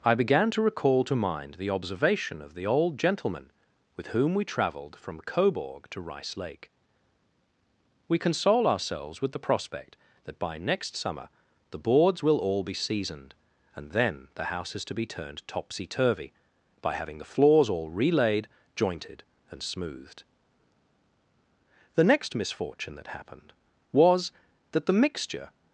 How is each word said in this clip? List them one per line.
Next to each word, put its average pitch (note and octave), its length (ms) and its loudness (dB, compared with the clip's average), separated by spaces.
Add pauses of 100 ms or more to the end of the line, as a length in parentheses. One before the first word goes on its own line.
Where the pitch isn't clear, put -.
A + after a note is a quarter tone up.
I A#2 120 6
began C#3 360 4
to A3 120 0
recall C3+ 400 2
to C3+ 120 0
mind D#2 440 -4
the G2 100 -4
observation F#2+ 720 -2
of D2 140 -18
the F2+ 100 -6
old C#3+ 320 0
gentleman G#2 540 -2 (440)
with - 120 -10
whom C#3+ 260 2
we G3+ 100 0
travelled D2 560 -4
from D#2+ 220 -12
Cobourg D#2+ 720 -2
to G2 100 -10
Rice D2+ 340 -12
Lake. E2+ 360 -12 (1400)
We E3+ 100 2
console G3+ 480 2
ourselves E2+ 560 -2
with C3+ 100 -2
the C3 140 -10
prospect - 500 -2 (280)
that - 160 -16
by E2 180 -4
next B2 400 -6
summer D2+ 320 -8 (400)
the - 80 -12
boards D3 460 4
will D3+ 160 4
all G2 240 0
be F#2+ 100 -6
seasoned, E2+ 600 -6 (400)
and D2 160 -12
then E2 420 -2
the - 120 -8
house F2+ 300 -8
is G2 100 -8
to F#2+ 100 -8
be A2+ 100 -2
turned D2 420 -10
topsy - 400 -10
turvy, G2 460 0 (480)
by D2+ 140 -2
having D#2 240 -8
the D2+ 80 -12
floors D3 420 6
all E2 220 -2
relaid, A2 580 2 (280)
jointed, F2 460 -2 (280)
and D2+ 120 -14
smoothed. C#2+ 640 -10 (1700)
The E3 80 6
next C4 300 4
misfortune E2 640 -6
that - 120 -16
happened, - 440 -16 (400)
was, F3+ 400 6 (400)
that - 140 0
the F#3 80 4
mixture - 560 0 (240)